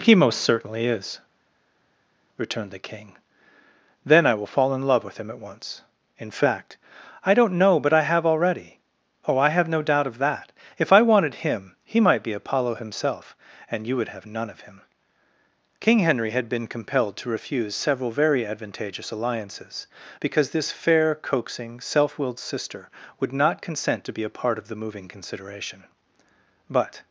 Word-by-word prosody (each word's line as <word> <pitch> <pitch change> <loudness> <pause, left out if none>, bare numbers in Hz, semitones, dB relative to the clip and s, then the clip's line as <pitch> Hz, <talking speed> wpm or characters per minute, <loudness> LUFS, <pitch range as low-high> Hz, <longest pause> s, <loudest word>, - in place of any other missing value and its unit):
"He 230 -1 +10
most 120 - +4
certainly 115 0 0
is," 110 -7 -3 1.2
returned 105 -3 -5
the 95 - -12
king. 105 0 -14 0.9
"Then 155 +4 +8
I - - +6
will 105 -1 -5
fall 135 +4 +1
in 135 +1 -3
love 125 -3 +4
with - - -13
him - - -9
at - - -11
once. - - -12 0.4
In - - -11
fact, - - -1 0.5
I 195 - +7
don't 220 -7 +4
know 185 -2 +6
but 145 0 0
I 160 -1 +6
have 165 +2 +2
already." 165 +2 0 0.5
"Oh, - - +2
I 145 +2 +5
have 175 +1 +2
no 160 -1 0
doubt 145 -1 +2
of 120 -3 -7
that; 140 +1 -1 0.3
if - - +4
I 205 - +11
wanted 205 - +4
him, 95 -4 -4
he 230 - +1
might 205 - +5
be 110 - -4
Apollo 120 +3 -2
himself 110 -3 -6 0.3
and 110 - -5
you 130 +2 -2
would 115 - -2
have 95 -2 -13
none 110 +1 -6
of - - -16
him." 100 -1 -21 1.0
King 225 +1 +5
Henry 130 - +2
had 120 0 -2
been 115 -1 -4
compelled 115 -3 -2
to 120 - -7
refuse 115 -1 -3
several 130 -4 -1
very 145 -1 +2
advantageous 105 -2 -8
alliances 110 -2 -6 0.3
because 150 -4 0
this 160 -3 -1
fair, 160 -2 +3
coaxing, 120 -4 -5
self 145 +3 0
willed 125 -3 -3
sister - - -8 0.3
would - - -3
not - - +1
consent - - -3
to - - -8
be 110 - -6
a 110 - -4
part 120 -3 -2
of - - -19
the 110 - -9
moving 105 -3 -9
consideration. 100 +2 -11 0.8
"But - - -1
125 Hz, 175 wpm, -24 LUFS, 110-155 Hz, 1.2 s, I